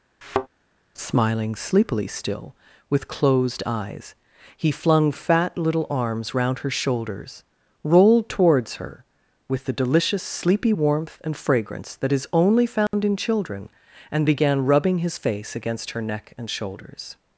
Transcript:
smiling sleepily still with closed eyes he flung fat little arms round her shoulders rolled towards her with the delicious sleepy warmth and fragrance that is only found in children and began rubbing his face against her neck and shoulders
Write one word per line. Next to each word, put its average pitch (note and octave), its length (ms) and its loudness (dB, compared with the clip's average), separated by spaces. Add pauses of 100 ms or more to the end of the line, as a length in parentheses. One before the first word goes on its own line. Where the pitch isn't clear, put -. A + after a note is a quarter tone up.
(960)
smiling A2+ 580 -2
sleepily A2+ 520 0
still - 500 -10 (320)
with - 180 0
closed C3 600 0
eyes G#2 480 -6 (420)
he D#3 140 0
flung D#3 420 2
fat E3+ 460 0
little D#3+ 320 0
arms A2+ 420 -2
round B2+ 280 0
her C#3 100 -4
shoulders A#2 760 -4 (400)
rolled G#3 460 6
towards D#3 460 2
her - 280 -14 (420)
with C3 200 -4
the C3 60 -2
delicious C3+ 500 2
sleepy G#3 500 0
warmth D#3 540 0
and D#3 120 -2
fragrance A2+ 600 -2
that C3+ 160 -2
is C3+ 200 0
only G#3+ 360 4
found G#3 360 -2
in G3+ 120 0
children D#3+ 540 -4 (420)
and D3+ 140 0
began C#3+ 400 2
rubbing D3 340 4
his E3+ 180 -2
face G#2 380 -4
against A2+ 360 -6
her A#2 100 -4
neck G#2+ 360 -6
and A#2 120 -8
shoulders - 680 -10 (220)